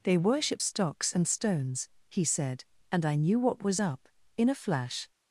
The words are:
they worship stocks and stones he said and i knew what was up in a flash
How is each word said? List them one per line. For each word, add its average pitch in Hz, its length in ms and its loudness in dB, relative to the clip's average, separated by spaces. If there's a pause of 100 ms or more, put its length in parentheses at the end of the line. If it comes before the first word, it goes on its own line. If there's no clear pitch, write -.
they 180 140 2
worship 233 460 0
stocks - 540 -2
and 175 120 2
stones 135 600 -2 (200)
he 190 140 0
said 135 400 -2 (300)
and 170 120 2
i 147 120 2
knew 170 220 4
what 247 240 0
was 196 180 0
up 175 300 -4 (280)
in 233 120 4
a 277 60 0
flash 131 540 -4 (220)